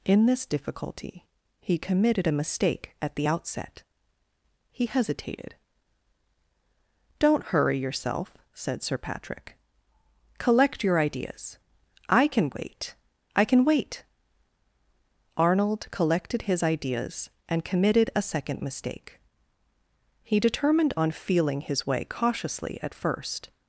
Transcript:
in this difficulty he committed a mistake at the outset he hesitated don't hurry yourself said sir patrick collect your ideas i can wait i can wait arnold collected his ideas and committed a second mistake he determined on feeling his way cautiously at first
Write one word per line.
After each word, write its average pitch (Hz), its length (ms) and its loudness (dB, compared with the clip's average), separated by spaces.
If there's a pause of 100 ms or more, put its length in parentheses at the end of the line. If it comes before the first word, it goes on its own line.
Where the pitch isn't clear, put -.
in 208 220 6
this 254 220 0
difficulty - 760 -8 (340)
he 175 180 -2
committed 196 480 0
a 165 60 4
mistake - 720 -2
at 147 120 -6
the 147 120 -2
outset - 560 -6 (880)
he 240 140 -2
hesitated - 680 -4 (1600)
don't 302 280 4
hurry 139 300 2
yourself 131 600 -6 (160)
said - 280 -6
sir - 140 -4
patrick - 600 -10 (800)
collect 254 460 2
your 180 140 2
ideas - 600 -4 (500)
i 254 200 4
can 165 280 2
wait - 400 -12 (400)
i 208 80 6
can 254 220 6
wait - 400 0 (1300)
arnold 202 540 2
collected 175 540 0
his 180 200 0
ideas 135 680 -4 (200)
and 165 120 0
committed 208 540 4
a 202 60 2
second - 400 -6
mistake - 580 -10 (1040)
he 208 160 2
determined 294 560 2
on 160 160 0
feeling 156 480 0
his - 260 -4
way 135 200 -2
cautiously - 760 -4
at - 120 -8
first - 560 -6 (180)